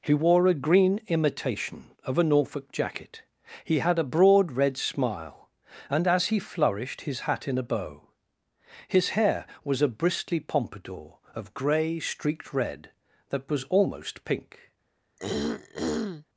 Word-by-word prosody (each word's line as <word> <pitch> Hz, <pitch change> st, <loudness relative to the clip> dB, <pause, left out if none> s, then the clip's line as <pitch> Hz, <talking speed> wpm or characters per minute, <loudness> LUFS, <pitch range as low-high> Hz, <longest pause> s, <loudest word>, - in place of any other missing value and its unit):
He 150 Hz, -, +3 dB
wore 175 Hz, +4 st, +5 dB
a 180 Hz, -, +5 dB
green 185 Hz, +7 st, +4 dB
imitation 160 Hz, -5 st, -2 dB
of 130 Hz, -, -4 dB
a 175 Hz, -, +6 dB
Norfolk 145 Hz, -3 st, +1 dB
jacket, -, -, -5 dB, 0.4 s
he 160 Hz, -2 st, +1 dB
had 175 Hz, 0 st, +2 dB
a 155 Hz, -5 st, -1 dB
broad 190 Hz, +1 st, +6 dB
red 135 Hz, +1 st, +2 dB
smile, 105 Hz, -, -4 dB, 0.4 s
and 155 Hz, +6 st, +1 dB
as 180 Hz, +1 st, +4 dB
he 220 Hz, -1 st, +1 dB
flourished 130 Hz, -, -2 dB
his 135 Hz, -4 st, -5 dB
hat 145 Hz, -1 st, -3 dB
in 130 Hz, -2 st, -1 dB
a 130 Hz, -, -1 dB
bow, 95 Hz, -, -6 dB, 0.8 s
his 185 Hz, -1 st, +3 dB
hair 215 Hz, 0 st, +1 dB, 0.2 s
was 140 Hz, -1 st, -1 dB
a 145 Hz, -, +4 dB
bristly 170 Hz, +6 st, -1 dB
pompadour -, -, -6 dB, 0.2 s
of 105 Hz, -1 st, -10 dB
gray 155 Hz, +4 st, 0 dB
streaked 150 Hz, 0 st, -4 dB
red 80 Hz, -, -3 dB, 0.4 s
that 135 Hz, -1 st, -5 dB
was 145 Hz, -3 st, -2 dB
almost 195 Hz, +7 st, 0 dB
pink. 480 Hz, +2 st, -6 dB
150 Hz, 140 wpm, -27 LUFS, 130-175 Hz, 0.8 s, a